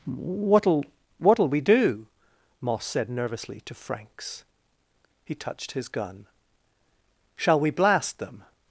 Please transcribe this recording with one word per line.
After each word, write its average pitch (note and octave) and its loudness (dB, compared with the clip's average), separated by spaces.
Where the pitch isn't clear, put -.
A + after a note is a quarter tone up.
"What'll F#3 2
what'll F#3+ 6
we C#3+ 0
do?" D3 4
Moss A#2+ -2
said A#2+ -2
nervously A#2 -6
to - -14
Franks. - -12
He D3+ -8
touched - -10
his B2+ -6
gun. G2+ -8
"Shall D#3+ 2
we D3+ 2
blast F#3 0
them?" A2+ -14